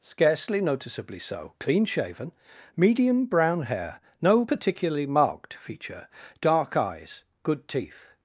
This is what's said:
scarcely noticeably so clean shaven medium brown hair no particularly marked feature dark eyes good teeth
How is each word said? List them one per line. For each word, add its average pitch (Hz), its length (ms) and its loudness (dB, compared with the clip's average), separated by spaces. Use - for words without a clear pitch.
scarcely 165 600 0
noticeably 135 580 -4
so - 400 -12
clean 196 260 2
shaven 123 460 -6
medium 247 500 4
brown 165 380 2
hair 90 360 -6
no 220 240 4
particularly 170 640 -2
marked 139 480 0
feature - 540 -14
dark 160 360 0
eyes 87 480 -4
good 151 240 -4
teeth - 460 -8